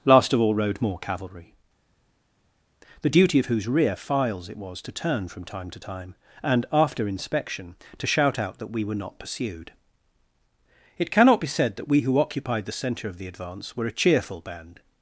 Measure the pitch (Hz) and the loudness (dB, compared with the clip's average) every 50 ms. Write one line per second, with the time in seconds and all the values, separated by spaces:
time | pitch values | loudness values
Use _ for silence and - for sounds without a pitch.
0 | _ 135 131 127 120 - 139 120 113 107 107 104 107 104 101 - 123 104 92 85 | _ 10 8 8 8 6 2 2 4 2 2 2 0 -2 -2 -2 -2 -4 -4 -6
1 | - - 95 87 98 90 92 87 85 _ _ _ _ _ _ _ _ _ _ _ | -6 -6 -6 -6 -8 -12 -14 -16 -18 _ _ _ _ _ _ _ _ _ _ _
2 | _ _ _ _ _ _ _ _ _ _ _ _ _ _ _ _ - - - - | _ _ _ _ _ _ _ _ _ _ _ _ _ _ _ _ -20 -20 -18 -2
3 | - 143 120 170 190 175 - 139 123 - 120 110 95 113 127 - 139 107 92 - | -2 4 6 6 6 6 4 2 2 2 -2 -2 0 0 0 2 2 2 0 -4
4 | - - 143 139 135 117 101 90 87 85 - 107 98 95 90 - - - - - | -4 -2 -2 0 0 -2 -4 -6 -8 -12 -12 -12 -10 -10 -12 -12 -12 -12 -12 -6
5 | - 170 147 110 95 87 - 95 90 - - 98 90 90 - - - - 95 92 | -4 -2 -2 -2 -4 -8 -10 -12 -12 -10 -10 -10 -10 -12 -14 -12 -12 -10 -10 -10
6 | 90 90 90 _ _ _ - - - 143 127 120 117 - - 151 160 139 - - | -12 -14 -18 _ _ _ -18 -8 -2 2 2 2 2 2 2 2 2 2 0 -4
7 | 110 101 98 95 - - - 147 - - - - 92 87 87 _ - - - - | -4 -4 -4 -6 -6 -4 -4 -4 -4 -6 -10 -12 -12 -16 -18 _ -20 -20 -12 -8
8 | - - - 156 147 139 120 - 107 92 - - 113 - 113 113 104 101 107 101 | -4 -2 0 2 2 2 2 -2 -4 -6 -6 -10 -12 -6 -4 -4 -2 -2 -4 -4
9 | 98 95 _ _ - - - - 127 110 87 82 80 - - _ _ _ _ _ | -6 -8 _ _ -14 -12 -6 -6 -6 -6 -6 -10 -14 -18 -20 _ _ _ _ _
10 | _ _ _ _ _ _ _ _ _ _ _ _ _ _ _ _ _ _ _ - | _ _ _ _ _ _ _ _ _ _ _ _ _ _ _ _ _ _ _ -6
11 | 175 - - 208 233 262 240 - - 135 - - 143 113 95 - - 143 143 147 | -6 0 4 6 8 8 8 6 2 -4 0 0 0 0 0 -4 -2 2 2 2
12 | 117 131 127 139 151 - - 139 - 123 120 110 95 113 - - - 127 117 - | 4 4 2 2 2 0 -4 -8 -4 -2 -4 -4 -4 -6 -8 -6 -4 -4 -4 -4
13 | - 104 92 90 95 90 87 - 92 87 92 101 98 - - 123 113 117 - - | -6 -10 -8 -8 -12 -12 -10 -10 -10 -10 -10 -12 -14 -10 -6 -4 -4 -4 -4 0
14 | - 180 160 123 - - 98 85 - 95 87 82 80 85 87 - _ _ _ _ | 2 4 4 4 0 -4 -12 -12 -10 -12 -12 -12 -14 -18 -20 -20 _ _ _ _